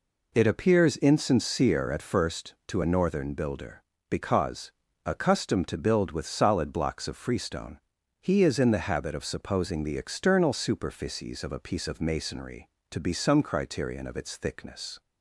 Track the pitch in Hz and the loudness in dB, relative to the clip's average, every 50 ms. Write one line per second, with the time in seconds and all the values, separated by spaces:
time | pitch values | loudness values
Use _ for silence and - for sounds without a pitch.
0 | _ _ _ _ _ _ _ 120 107 110 98 - - 185 180 175 170 151 - - | _ _ _ _ _ _ _ 4 4 4 2 2 4 4 6 6 6 4 4 4
1 | - 143 151 151 - - 135 113 - - - - 135 113 80 69 65 64 69 73 | 6 6 6 6 4 4 2 4 4 0 0 2 4 4 4 2 0 -2 -4 -6
2 | - - - 101 82 82 - - - - _ _ _ - - 95 80 82 90 90 | -4 -2 0 0 2 0 -2 -8 -14 -16 _ _ _ -6 -4 -2 0 2 2 2
3 | 90 82 - 76 67 71 69 - 80 71 69 71 71 53 - - _ _ _ _ | 2 0 0 -4 -6 -6 -4 -4 -4 -6 -6 -8 -10 -14 -16 -20 _ _ _ _
4 | _ _ - 87 - - 127 104 78 64 62 - - - _ _ _ _ _ _ | _ _ -4 -4 0 0 2 2 2 0 -6 -10 -16 -18 _ _ _ _ _ _
5 | _ 87 - _ - 185 196 - - - 120 95 80 - - 78 71 107 113 107 | _ -6 -6 _ 2 2 2 2 2 0 0 0 0 -2 -4 -2 2 2 2 2
6 | 98 - 76 82 76 - - - 131 104 107 87 73 73 - 85 73 67 - - | 2 0 -2 -6 -6 -6 0 2 4 4 4 2 0 -2 -2 -2 -2 -2 -2 -6
7 | - - 69 - - - 120 101 - - - - 57 62 78 - _ _ _ _ | -10 -10 -10 -8 -4 -4 -4 -2 -4 -8 -10 -10 -10 -12 -16 -18 _ _ _ _
8 | _ _ _ _ _ - 185 202 185 160 117 139 127 120 107 104 - 104 87 73 | _ _ _ _ _ 2 4 6 4 4 4 4 4 4 4 2 2 0 -2 -2
9 | 71 78 73 76 - - - - - - 101 95 87 - 87 78 76 76 73 65 | -2 -4 -8 -6 -6 -6 -8 -8 -4 -2 0 0 0 0 -2 -4 -2 -2 -4 -6
10 | - - - - - 185 190 185 175 147 123 - - - 107 - - 76 - - | -6 -8 -12 0 2 4 4 4 4 2 0 -2 -2 -2 -2 -2 -4 -8 -6 -8
11 | - 69 - - - 60 62 - - 69 71 64 _ - - 85 - 78 71 - | -10 -8 -8 -10 -10 -10 -10 -8 -8 -8 -8 -10 _ -6 -6 -6 -4 -6 -4 -2
12 | 80 80 80 76 - - - 65 67 64 62 60 - _ _ _ _ _ - 95 | -2 -2 -2 -2 -4 -6 -8 -10 -12 -12 -14 -16 -18 _ _ _ _ _ -10 -4
13 | 78 92 82 - - - 143 147 - - - 76 69 - - - 71 64 64 67 | -4 -2 -4 0 2 4 4 4 2 2 -2 -4 -2 -4 -6 -6 -6 -6 -6 -8
14 | 65 64 62 71 - - - - - 80 - - - 64 - - - - - - | -10 -8 -8 -8 -10 -10 -14 -6 -6 -6 -6 -6 -18 -16 -14 -14 -14 -14 -14 -16
15 | _ _ _ _ | _ _ _ _